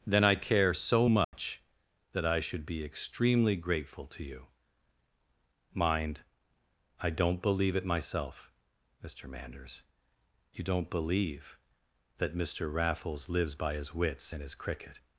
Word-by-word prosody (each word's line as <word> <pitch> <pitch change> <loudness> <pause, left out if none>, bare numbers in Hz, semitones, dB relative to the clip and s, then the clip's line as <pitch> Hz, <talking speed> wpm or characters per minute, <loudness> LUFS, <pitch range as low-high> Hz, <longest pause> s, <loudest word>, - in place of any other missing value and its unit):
"Then 105 -1 +5
I 100 -1 +8
care 100 -1 +4
so 115 +7 +4
much 110 -4 +2 0.5
that - - -1
I 80 0 +3
should 80 0 -5
be 80 -1 -5
extremely 115 +7 +2
grateful 85 -4 -3
to - - -11
you." 65 -2 -12 1.3
"Mind, 80 -2 0 0.8
I 85 - 0
don't 90 +2 +1
believe 95 -2 +2
it 95 -1 0
myself, 85 -3 -3 0.5
Mister - - -12
Manders." 65 0 -12 0.7
"You - - -7
don't 90 -4 -1
believe" 85 -2 -2 0.6
"That 80 - -1
Mister 85 -1 -3
Raffles 80 -2 -2
lives 85 -4 0
by 75 +1 -2
his 75 +1 -7
wits 80 -2 -2
and 80 - -7
his 70 +1 -7
cricket!" - - -8
85 Hz, 135 wpm, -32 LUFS, 75-95 Hz, 1.3 s, I